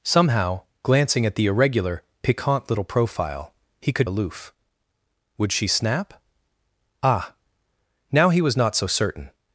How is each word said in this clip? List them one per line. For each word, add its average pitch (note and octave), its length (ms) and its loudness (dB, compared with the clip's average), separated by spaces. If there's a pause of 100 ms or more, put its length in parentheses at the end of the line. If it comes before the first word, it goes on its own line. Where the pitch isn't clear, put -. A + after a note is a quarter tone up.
Somehow, A2 580 2 (220)
glancing C3 420 2
at G#2 100 -2
the A2 100 2
irregular, G2+ 580 0 (200)
piquant - 460 -2
little G#2 140 -2
profile, D#2+ 680 -4 (280)
he C#3 120 -2
could A#2+ 160 0
aloof. G2 480 -4 (880)
Would G#2 140 -2
she G#2 160 -2
snap? B2+ 460 -2 (880)
Ah! A#2 320 0 (800)
Now D#3+ 180 4
he F3 120 2
was B2+ 160 2
not A2+ 180 2
so F#2+ 120 -2
certain. D#2+ 420 -4 (240)